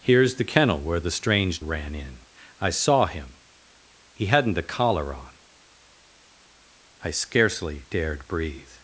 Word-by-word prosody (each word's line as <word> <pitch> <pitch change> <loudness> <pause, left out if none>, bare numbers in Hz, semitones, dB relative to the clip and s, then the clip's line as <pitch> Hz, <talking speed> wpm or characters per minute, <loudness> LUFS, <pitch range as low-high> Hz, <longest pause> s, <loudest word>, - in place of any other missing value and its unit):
"Here's 130 0 +5
the 125 - -1
kennel 120 - +3
where 85 +3 -2
the 90 - -4
strange 95 -2 +1
ran 75 -1 -6
in. 65 -4 -12 0.4
I - - +1
saw - - +4
him. - - -12 0.8
He 105 - -4
hadn't 110 - +3
a - - -2
collar 90 - -1
on." 65 -1 -18 1.6
I - - -4
scarcely 75 -3 0
dared 75 -3 -4
breathe. 80 -6 -6
85 Hz, 135 wpm, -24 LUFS, 75-110 Hz, 1.6 s, Here's